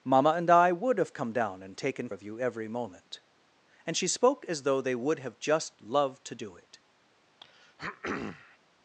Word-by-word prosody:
Mamma 135 +4 +6
and 170 +2 -2
I 175 +1 +9
would 250 +8 0
have 160 - 0
come 115 - -5
down 110 -5 -2
and 95 0 -17
taken 130 -3 -4
of 100 0 -11
you 105 +2 -12
every 115 -3 -4
moment 120 -3 -9 0.6
and 165 0 -4
she 185 - +2
spoke 250 - +3
as 165 -6 -4
though 135 -1 +2
they 130 -1 -1
would 145 +7 -1
have - - -11
just 155 +1 -1
loved 135 +4 -1
to - - -10
do - - -12
it. - - -24
135 Hz, 175 wpm, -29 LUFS, 115-165 Hz, 0.6 s, I